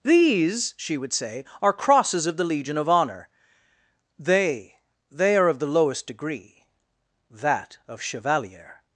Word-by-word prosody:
"These," 240 - +4
she 155 - -5
would 135 -2 -8
say, 135 - -4 0.2
"are 200 0 +4
crosses 235 - +3
of 170 -1 -2
the 180 - -1
Legion 150 -3 -4
of 150 +2 -2
Honor; 160 - +1 0.9
they 170 - 0 0.3
they 195 +8 +3
are 185 -2 +5
of 165 - +1
the 150 - -3
lowest 150 -3 +1
degree, 145 +2 -10 0.6
that - - -3
of - - -14
chevalier. 115 - -4
160 Hz, 140 wpm, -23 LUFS, 140-190 Hz, 0.9 s, are